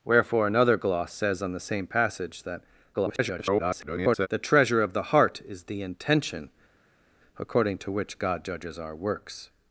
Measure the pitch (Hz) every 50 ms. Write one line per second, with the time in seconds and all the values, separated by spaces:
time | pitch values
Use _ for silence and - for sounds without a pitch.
0 | _ - 117 120 110 - 117 113 107 104 104 117 123 120 113 95 - 98 90 87
1 | 85 - - - 107 101 95 87 101 90 90 87 - - 110 101 95 - - 117
2 | 117 107 - - 92 82 - - - 92 87 - _ _ _ _ _ _ _ 107
3 | 98 92 - - 123 107 92 87 - - 98 107 82 87 92 - - 73 82 87
4 | 92 127 117 - 95 - - 107 - - 151 147 131 110 120 113 107 95 92 107
5 | 92 - - 151 127 90 - - - - 104 90 - - 107 101 98 92 92 _
6 | - - 151 151 - - - 80 76 - _ _ _ _ _ _ _ _ _ _
7 | _ _ _ _ _ _ _ - - - - 120 110 104 95 87 - 101 98 104
8 | 92 - - _ 104 92 90 82 78 95 90 80 87 85 76 85 82 78 78 78
9 | 90 104 98 - _ - - - - - _ _ _ _